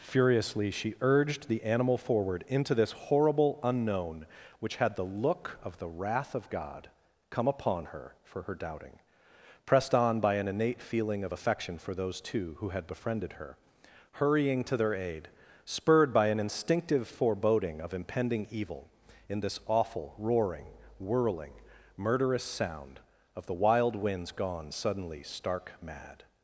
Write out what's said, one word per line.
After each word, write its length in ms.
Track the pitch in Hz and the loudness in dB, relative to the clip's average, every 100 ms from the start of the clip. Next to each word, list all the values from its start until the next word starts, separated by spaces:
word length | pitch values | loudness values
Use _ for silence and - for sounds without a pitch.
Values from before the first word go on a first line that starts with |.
Furiously 680 | - 135 127 120 107 107 104 | 2 4 6 4 2 -2 -2
she 240 | - 110 - | -2 -6 0
urged 480 | 131 143 147 143 - | 4 4 2 -4 -2
the 140 | 113 | -2
animal 340 | 110 117 127 | 2 2 2
forward 480 | 123 - 113 95 90 - | 0 2 2 2 -4 -2
into 260 | 135 139 | -2 2
this 180 | 117 107 | 4 2
horrible 680 | - - 143 151 147 147 - | 0 0 4 4 4 4 2
unknown 640 | 123 123 113 95 85 80 78 - - - | 0 0 0 0 -2 -8 -14 -20 -20 -8
which 180 | 110 - | -8 0
had 180 | 117 | 0
the 100 | 107 | 0
look 540 | 92 98 135 180 - - | -4 0 0 0 -6 -10
of 140 | 104 82 | -12 -8
the 100 | 87 | -10
wrath 460 | 82 101 120 143 | -4 -2 -2 -2
of 160 | 127 - | -8 -6
God 400 | 92 73 - - _ _ _ _ | -6 -6 -12 -18 _ _ _ _
come 180 | - 120 | 0 0
upon 380 | 139 123 90 | 0 -2 -2
her 300 | - 73 62 - | -4 -12 -14 -18
for 180 | - 95 | -12 -10
her 140 | 90 | -8
doubting, 420 | 87 82 78 - - _ _ _ - - - - | -6 -6 -8 -14 -20 _ _ _ -20 -20 -20 4
pressed 260 | 135 - | 4 6
on 260 | 123 120 113 | 4 4 4
by 160 | 104 | 2
an 120 | 101 98 | 2 0
innate 340 | 98 117 117 | 0 0 -2
feeling 420 | - 117 107 104 | -4 -2 0 -2
of 120 | 95 | -4
affection 480 | 90 - 107 - 85 | -2 -2 -2 -4 -8
for 160 | - | -6
those 260 | 92 92 - | -4 -4 -6
two 360 | - 117 87 78 | -6 -4 -4 -6
who 100 | 101 | -6
had 180 | 92 82 | -6 -6
befriended 460 | 92 117 113 87 | -8 -4 -4 -6
her, 240 | - 73 - _ _ - - _ | -10 -14 -16 _ _ -20 -20 _
hurrying 500 | - 143 151 143 131 | -2 2 4 2 0
to 120 | 120 127 | 0 2
their 180 | 110 | 2
aid, 340 | 95 92 80 78 - - - | 0 -4 -8 -12 -20 -20 -20
spurred 480 | - - - 160 147 | -12 -2 6 6 8
by 140 | 113 107 | 6 6
an 120 | 107 | 4
instinctive 680 | 104 - - 170 170 143 110 | 0 -4 0 0 2 0 0
foreboding 720 | - 120 101 110 110 90 78 | 0 0 4 4 4 2 -6
of 140 | 82 | -6
impending 520 | 90 85 131 120 117 98 | -6 -4 -2 0 -2 -4
evil 380 | 113 104 71 - _ - - - | -6 -6 -8 -14 _ -20 -20 -6
in 100 | 104 | -4
this 220 | 98 - - | -4 -6 0
awful 460 | 113 - 90 71 - | 0 2 -4 -10 -6
roaring, 480 | 107 117 101 78 80 - - - | 0 2 2 -4 -12 -20 -20 -12
whirling, 540 | 95 123 120 85 73 - - - - - | -2 0 0 -2 -10 -16 -20 -20 -20 -6
murderous 460 | 101 127 131 123 | -2 2 2 0
sound 560 | - - 92 78 67 65 - _ _ - | -4 -6 -6 -6 -14 -18 -20 _ _ -14
of 100 | - | -8
the 80 | |
wild 400 | 90 104 117 120 | 0 4 4 2
winds 380 | 107 104 95 87 | 0 -4 -4 -8
gone 400 | - 95 85 76 | -6 -4 -4 -10
suddenly 500 | - 110 98 87 76 | -6 -4 -4 -8 -10
stark 480 | 73 - 98 90 - - | -12 -10 -6 -6 -8 -16
mad. 440 | - - 110 - - _ | -14 -14 -16 -20 -20 _